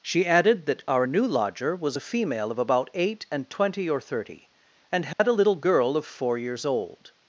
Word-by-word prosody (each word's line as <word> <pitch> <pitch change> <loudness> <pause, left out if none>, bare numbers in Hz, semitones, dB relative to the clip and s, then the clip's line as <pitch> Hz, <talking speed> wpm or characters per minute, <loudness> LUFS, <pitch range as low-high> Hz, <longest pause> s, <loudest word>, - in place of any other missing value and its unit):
She 175 +2 +1
added 175 +2 +5
that - - -2
our 130 -2 +3
new 185 - +2
lodger 180 - -1
was 145 -5 -3
a 140 - -7
female 115 - -2
of 115 - -7
about 125 +1 +1
eight 195 +5 -2
and 140 -3 -5
twenty 195 -3 -1
or 140 -3 0
thirty, - - -8 0.4
and 180 -1 0
had 180 - +1
a 235 -3 +3
little 200 0 +5
girl 145 -8 +2
of 155 -1 -1
four 120 -2 -3
years 120 0 -6
old. - - -4
165 Hz, 205 wpm, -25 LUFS, 130-200 Hz, 0.4 s, added